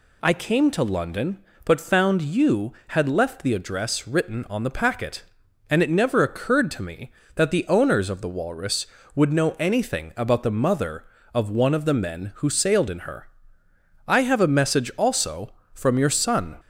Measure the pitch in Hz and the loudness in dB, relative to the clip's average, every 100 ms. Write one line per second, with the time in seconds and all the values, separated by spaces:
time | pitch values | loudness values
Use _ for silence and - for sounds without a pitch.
0 | _ _ 160 170 - 233 294 - 117 92 | _ _ 0 0 0 2 2 2 -2 -2
1 | 85 90 151 196 _ _ - 160 - 190 | -2 -4 -4 -6 _ _ 0 0 2 2
2 | 190 190 143 202 294 104 107 - - 165 | 4 0 0 0 2 2 -2 -10 -4 -2
3 | 143 156 269 - 135 104 - 95 110 - | 0 2 0 0 -2 -2 -2 -6 -4 -6
4 | - 151 - 117 123 104 123 - 240 - | -2 -4 -2 -8 -6 -6 -4 -2 -2 -2
5 | 78 - - _ _ _ _ 151 160 170 | -10 -12 -20 _ _ _ _ 2 2 2
6 | 254 247 143 - - 269 208 - 90 82 | 2 2 2 -2 0 0 0 -4 -10 -10
7 | 120 _ _ - 156 175 - 190 277 139 | -16 _ _ -2 2 2 2 2 4 2
8 | 95 95 95 90 85 82 98 - - - | 0 -4 -6 -6 -8 -6 -4 -4 -6 -16
9 | - - 147 156 160 - 165 240 - 80 | -8 0 2 2 0 0 0 0 -2 -6
10 | 80 - 117 120 120 107 147 185 85 78 | -8 -6 0 2 2 0 0 0 -2 -6
11 | - _ _ 123 104 107 131 156 151 139 | -16 _ _ -4 -2 2 2 2 0 0
12 | 92 82 98 - 147 - 190 214 123 87 | -2 -6 -10 -4 -2 0 2 2 0 -6
13 | - 67 - - - - _ _ _ _ | -10 -14 -16 -20 -20 -20 _ _ _ _
14 | - 214 254 254 170 139 135 143 120 - | 0 0 2 2 4 4 4 0 -2 0
15 | 226 247 - 78 98 - _ - 135 123 | 0 2 -4 -6 -12 -16 _ -2 0 2
16 | 143 - - 220 87 76 | 2 2 0 -2 -2 -12